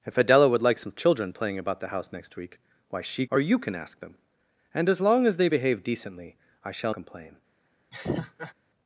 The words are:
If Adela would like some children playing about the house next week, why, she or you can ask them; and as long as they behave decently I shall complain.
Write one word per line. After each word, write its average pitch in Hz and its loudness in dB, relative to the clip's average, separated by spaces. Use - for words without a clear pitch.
If - -4
Adela 131 6
would 117 2
like 120 2
some - -12
children 113 0
playing 101 -6
about 90 -4
the 95 -10
house 95 -8
next 85 -16
week, 87 -12
why, 92 -6
she - -4
or 139 2
you 180 2
can 104 -4
ask 80 -12
them; 85 -16
and 170 0
as 185 0
long 240 4
as 190 2
they 180 4
behave 131 2
decently 90 -8
I 98 -8
shall 110 -4
complain. 85 -12